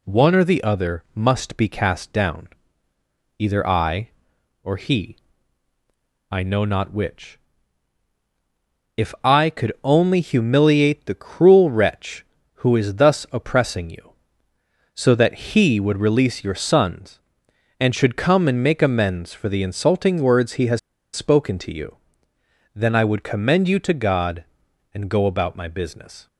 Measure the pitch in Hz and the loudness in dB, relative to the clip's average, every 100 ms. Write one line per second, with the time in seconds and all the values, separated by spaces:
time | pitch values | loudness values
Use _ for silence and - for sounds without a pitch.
0 | - 101 151 185 175 180 107 101 87 85 | -2 2 4 4 2 0 0 -2 -2 -6
1 | _ - 117 127 - - 107 - 101 87 | _ -2 0 0 -6 -4 -4 0 -2 -2
2 | - 104 92 78 90 _ _ _ _ _ | -6 -4 -2 -4 -18 _ _ _ _ _
3 | _ _ _ _ 107 101 69 90 80 87 | _ _ _ _ -2 -2 0 0 0 -4
4 | 110 _ _ _ _ _ - 98 - 127 | -8 _ _ _ _ _ -10 -8 -4 -4
5 | 82 - _ _ _ _ _ _ _ _ | -6 -18 _ _ _ _ _ _ _ _
6 | _ _ _ 98 95 101 104 98 98 104 | _ _ _ -6 -2 -2 -2 -2 -4 -6
7 | 98 _ - - _ _ _ _ _ _ | -6 _ -20 -20 _ _ _ _ _ _
8 | _ _ _ _ _ _ _ _ _ - | _ _ _ _ _ _ _ _ _ -6
9 | 110 - 127 139 160 - 110 - 131 156 | -6 -2 2 4 2 -2 -6 -4 2 2
10 | 180 185 156 131 113 135 151 147 147 147 | 4 0 0 -2 2 2 4 4 2 0
11 | - 95 - - 180 190 175 110 98 - | -8 -10 -12 4 8 8 6 2 0 -2
12 | - - _ _ _ _ 127 117 101 98 | -18 -18 _ _ _ _ 0 0 0 4
13 | 147 143 - 120 - 127 117 95 85 - | 2 2 -8 -10 -2 -2 0 -6 -10 -16
14 | - _ _ _ _ _ _ _ _ - | -20 _ _ _ _ _ _ _ _ -2
15 | - 117 113 - - 214 190 107 101 98 | 2 4 2 0 -2 2 2 2 -2 0
16 | 107 113 127 - 98 95 - 156 95 - | 0 2 0 -2 -8 -8 0 0 0 -4
17 | - _ _ _ _ _ _ _ 131 - | -20 _ _ _ _ _ _ _ -2 2
18 | 131 - 175 190 160 123 131 160 143 117 | 0 0 0 2 2 0 -2 0 0 0
19 | 101 87 85 - 107 98 92 90 147 180 | -2 -4 -10 -8 -4 -4 -4 -2 0 0
20 | 196 175 131 123 120 - 123 117 _ _ | 0 0 2 2 0 -2 -2 -2 _ _
21 | _ - - 147 - 92 - 78 76 _ | _ -10 0 0 0 -8 -8 -10 -12 _
22 | _ _ _ _ _ _ _ 104 113 113 | _ _ _ _ _ _ _ -4 0 0
23 | 110 104 - 104 110 175 185 190 - 156 | 0 -2 -6 -4 0 0 0 -2 -2 -2
24 | 107 92 87 87 _ _ _ _ _ 104 | 0 0 -2 -8 _ _ _ _ _ -12
25 | 98 104 101 92 87 - 85 85 85 - | -4 0 0 -2 -4 -6 -10 -8 -8 -10
26 | - - _ | -20 -20 _